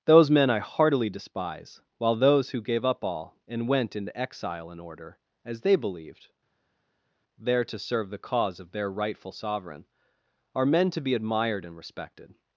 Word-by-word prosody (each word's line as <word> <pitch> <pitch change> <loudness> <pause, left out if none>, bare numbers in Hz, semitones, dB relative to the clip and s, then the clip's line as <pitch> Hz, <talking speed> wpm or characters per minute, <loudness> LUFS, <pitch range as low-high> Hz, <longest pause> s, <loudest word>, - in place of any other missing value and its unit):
Those 160 -1 +10
men 140 -3 +7
I 115 -3 +3
heartily 135 0 +2
despise; - - -9 0.2
while 115 0 +3
those 135 +2 +5
who 125 -4 -5
gave 115 +2 -1
up 130 -1 0
all, - - -6
and 115 0 -4
went 130 -5 +1
into 105 +3 -7
exile 85 -9 -6
in 85 - -14
order, 85 -2 -15 0.3
as 115 -1 -8
they 195 +8 +6
believed, 90 - -8 1.1
there 125 0 +1
to 110 -2 -9
serve 105 -1 -3
the 100 - -9
cause 100 -8 -1
of 90 -1 -17
their 105 -2 -3
rightful 105 -1 -5
sovereign, 95 -9 -7 0.7
are 130 - +2
men 170 +6 +4
to 165 - -5
be 130 -2 0
admired 110 -3 -1
and 85 -1 -14
respected. 80 - -14
115 Hz, 170 wpm, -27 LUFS, 100-130 Hz, 1.1 s, Those